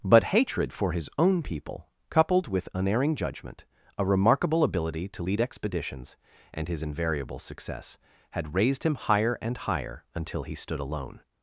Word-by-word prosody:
But 115 +4 +9
hatred 230 +7 +2
for 95 -5 -1
his 85 -4 -2
own 180 0 +5
people, 75 - -8 0.2
coupled 180 +3 +4
with 95 -3 -2
unerring 110 +11 +2
judgment, - - -6 0.3
a 100 - +2
remarkable 115 +12 +4
ability 80 - 0
to 90 -3 -8
lead 95 +6 0
expeditions, 70 - -4 0.4
and 80 +2 -5
his 80 -2 -3
invariable 75 -2 -2
success, - - -6 0.3
had 80 -1 -5
raised 130 +10 +3
him 160 -2 +3
higher 115 -1 +2
and 120 +2 -3
higher - - -4
until 80 -2 -4
he - - -8
stood 80 - -4
alone. 70 -1 -6
95 Hz, 160 wpm, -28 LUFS, 80-125 Hz, 0.4 s, But